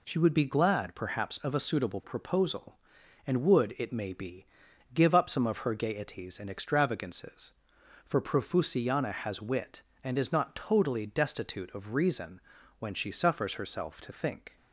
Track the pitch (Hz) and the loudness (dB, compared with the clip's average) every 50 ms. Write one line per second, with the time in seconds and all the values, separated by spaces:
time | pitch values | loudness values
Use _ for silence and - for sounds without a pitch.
0 | _ - - 165 165 170 147 156 147 131 - 139 165 196 196 131 95 87 - - | _ -4 2 4 4 6 6 4 2 2 4 4 4 4 4 2 -2 -4 -6 -6
1 | 117 104 - 117 107 - - - - 143 135 156 - - - 147 127 101 101 98 | -6 -4 -2 -4 -4 -4 -6 -6 -4 -2 -2 0 0 2 2 2 2 0 -2 -4
2 | - - - 113 - - - 190 190 156 - - - - - _ _ _ _ - | -6 -6 -8 -8 -4 0 0 2 2 0 -2 -6 -10 -14 -20 _ _ _ _ -20
3 | - - - _ _ - 131 123 131 180 202 156 117 101 - - 120 107 123 113 | -20 -20 -20 _ _ -2 -2 2 6 6 6 6 6 2 -2 -6 -6 -4 -4 -6
4 | 104 95 90 - 98 87 90 92 - _ _ _ - - - _ _ _ 123 160 | -4 -6 -6 -8 -8 -10 -10 -14 -20 _ _ _ -20 -20 -20 _ _ _ 2 4
5 | 165 165 151 180 - - - 143 123 113 104 - - 123 110 104 117 110 107 104 | 4 6 6 4 4 4 0 2 2 2 0 -2 -2 -2 -2 -2 -2 -4 -4 -6
6 | 104 - - 98 90 92 - - 104 98 98 - - - 147 147 147 123 113 - | -8 -8 -8 -12 -12 -10 -10 -10 -8 -8 -6 -8 -4 0 2 2 4 2 0 -6
7 | - 90 87 - - - - - - - _ _ _ _ _ _ _ - - - | -6 -8 -8 -10 -12 -12 -16 -16 -18 -18 _ _ _ _ _ _ _ -20 -20 -20
8 | _ _ - 135 - - - 139 117 - - 180 160 - - 127 117 123 131 143 | _ _ 0 0 0 2 0 0 0 4 2 2 2 4 0 0 0 2 0 0
9 | 131 107 95 - - 107 98 - 110 110 131 120 92 - - - _ _ _ _ | 0 -2 -4 -4 -6 -6 -6 -6 -4 -2 -2 -2 -4 -6 -16 -20 _ _ _ _
10 | - 131 127 139 131 - 165 156 135 - _ - - - 220 214 175 147 123 113 | -6 -2 0 0 0 2 2 0 0 0 _ -14 -2 2 4 4 4 4 0 -2
11 | 107 107 _ 151 151 - - - 110 - - 104 92 - - 101 95 104 113 139 | -4 -2 _ 0 0 0 -2 -6 -6 -6 -6 -8 -8 -8 -10 -12 -8 -2 0 2
12 | 170 185 147 - 87 80 90 92 _ _ - - - - _ _ 123 107 95 - | 4 4 2 0 -6 -10 -12 -20 _ _ -20 -20 -20 -20 _ _ -6 -4 -4 -4
13 | - 104 95 - - 175 160 - - 92 - - 101 - - - 85 78 - - | -4 -2 -2 2 2 2 2 2 -4 -4 -4 -6 -6 -6 -6 -6 -6 -8 -10 -14
14 | - - - - - 143 - - _ - _ _ _ _ | -16 -16 -10 -4 -4 -4 -4 -6 _ -20 _ _ _ _